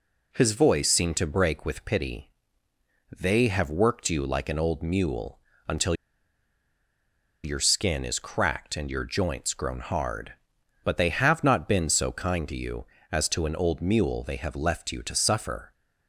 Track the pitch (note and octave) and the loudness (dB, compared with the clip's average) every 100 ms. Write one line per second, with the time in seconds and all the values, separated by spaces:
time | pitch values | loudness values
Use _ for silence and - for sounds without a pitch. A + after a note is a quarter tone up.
0 | _ _ _ - A#2+ G#2+ D3 D#2 C#2 - | _ _ _ 0 0 4 4 4 2 2
1 | F2 D#2+ E2 F#2+ F2 D2 D#2 - - G2+ | 2 0 -2 2 2 0 -6 -8 -2 -2
2 | C2 A#1 - _ _ _ _ _ _ _ | -2 -8 -14 _ _ _ _ _ _ _
3 | _ - F2+ A2 B2 F#2+ D#2 D#2+ A#2 - | _ -4 0 4 4 2 0 2 2 2
4 | - D#2 C2+ C2+ - D2+ E2 D2+ E2 F#2+ | -2 -2 0 -2 -2 -2 0 -2 -2 0
5 | E2+ A#1 G#1+ - _ _ - D#2+ - E2+ | 0 -2 -8 -12 _ _ -6 -4 -2 -2
6 | _ _ _ _ _ _ _ _ _ _ | _ _ _ _ _ _ _ _ _ _
7 | _ _ _ _ D2+ C#2+ - - G2 C#2+ | _ _ _ _ -6 0 2 2 0 0
8 | B1+ - - - F#2 - - - C#2+ C2 | -2 -6 -4 0 2 0 -8 -8 -4 -6
9 | B1 - F2+ C2 - - C2 B1+ - E2+ | -2 0 0 -2 -6 -4 -4 -6 -4 -2
10 | B1+ A1 - - _ _ _ _ - E2+ | -2 -6 -12 -18 _ _ _ _ -4 2
11 | F2 - C3+ - C#3+ A2 D2+ G2 D#2 - | 0 4 2 4 4 2 2 2 2 0
12 | C2 - F2+ F2+ D2 C2 A#1+ A#1 - _ | 0 -2 -2 -2 -2 -6 -6 -6 -10 _
13 | _ D#2 - - D#2 D#2+ F2 D2+ E2+ A2 | _ -2 0 0 -2 2 0 2 2 4
14 | D#2 A#1+ C2+ C#2 D2+ C#2 E2 D#2 - B1 | 2 0 -4 -6 -6 -2 0 -2 -6 -8
15 | - - - G#2+ - A1+ - _ _ _ | -4 0 2 2 -2 -8 -10 _ _ _